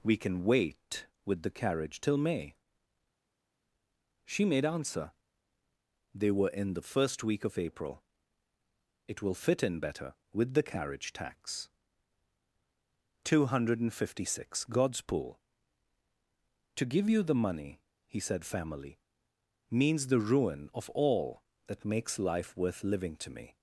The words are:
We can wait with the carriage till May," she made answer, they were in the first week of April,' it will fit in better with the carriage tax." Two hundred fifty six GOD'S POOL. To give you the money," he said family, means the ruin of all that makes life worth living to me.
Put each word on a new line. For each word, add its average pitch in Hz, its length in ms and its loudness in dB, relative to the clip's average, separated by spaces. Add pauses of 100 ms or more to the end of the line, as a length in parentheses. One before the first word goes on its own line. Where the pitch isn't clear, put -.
We 110 140 4
can 90 260 -2
wait 101 640 0 (200)
with 92 180 0
the 95 80 -2
carriage 80 500 -4
till 143 160 2
May," 143 380 -2 (1700)
she - 220 0
made 143 200 4
answer, 151 460 -4 (1000)
they 104 180 4
were 98 200 4
in 98 220 -2
the 85 140 -6
first 135 360 0
week 110 200 0
of 107 140 -2
April,' 80 440 -6 (1040)
it - 160 -10
will 98 120 0
fit - 280 2
in 87 180 0
better 71 340 -6 (180)
with 123 220 0
the 147 100 4
carriage 71 480 -6
tax." - 560 -10 (1600)
Two 151 240 6
hundred 117 320 2 (120)
fifty - 460 -4
six - 260 -8
GOD'S 127 380 0
POOL. - 380 -4 (1400)
To 135 100 0
give 190 240 2
you 220 140 4
the 147 160 4
money," 78 400 -2 (280)
he 110 120 -4
said 92 240 -2
family, 73 540 -6 (720)
means 139 380 2
the 127 120 6
ruin 104 520 2
of - 220 -8
all 110 460 2 (260)
that - 180 -10
makes 101 600 -2
life - 120 -14
worth 90 280 -2
living 92 320 -2
to - 140 -12
me. 58 220 -14 (120)